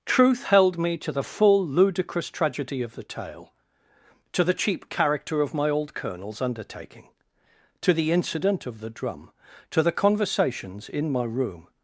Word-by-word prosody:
Truth 255 0 +5
held 190 -5 +5
me 170 0 -1
to - - -5
the 140 -1 -2
full, 200 -3 +4
ludicrous 180 +2 +1
tragedy 140 -5 -2
of 115 -1 -8
the - - -10
tale, - - -11 0.8
to 180 - +3
the 180 +2 +2
cheap 200 -1 -2
character 150 +1 0
of 145 0 -1
my 150 0 +1
old 150 0 -2
Colonel's 100 +6 -7
undertaking, 120 -4 -7 0.7
to 180 - +5
the 160 0 0
incident 180 +1 0
of 115 -3 -8
the 110 +1 -8
drum, 115 - -8 0.4
to 160 - +3
the 170 +1 +2
conversations 170 - 0
in 150 +1 -3
my 125 -3 0
room. 115 -8 -4
155 Hz, 160 wpm, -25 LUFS, 125-185 Hz, 0.8 s, Truth